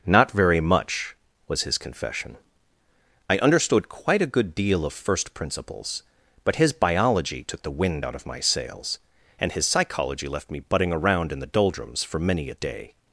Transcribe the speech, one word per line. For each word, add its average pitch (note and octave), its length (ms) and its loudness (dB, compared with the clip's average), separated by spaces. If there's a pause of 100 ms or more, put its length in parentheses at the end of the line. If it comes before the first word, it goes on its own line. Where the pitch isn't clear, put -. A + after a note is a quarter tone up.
"Not G#2 260 6
very F2+ 280 4
much," - 560 0 (320)
was - 160 -4
his C#2+ 140 -4
confession. - 600 -8 (920)
"I G2 80 4
understood C3 500 4
quite - 340 -2
a F3+ 40 2
good A#2 300 0
deal G2 300 2
of D2 80 -4
First - 400 -2
Principles, - 720 -10 (400)
but G2 120 2
his D#3 180 4
Biology F2 680 2
took - 180 -10
the D2+ 100 -8
wind D2+ 340 -2
out B1+ 120 -6
of - 100 -14
my B1+ 140 -10
sails, - 600 -4 (400)
and F#2 120 0
his - 160 -2
Psychology C#2+ 600 -2
left D2 240 -8
me C#2+ 100 -6
butting F#2 320 2
around E2+ 400 2
in C#2 60 -6
the C2 80 -8
doldrums F2 560 0
for - 160 -4
many E2 300 0
a - 60 -10
day. A1+ 380 -8 (200)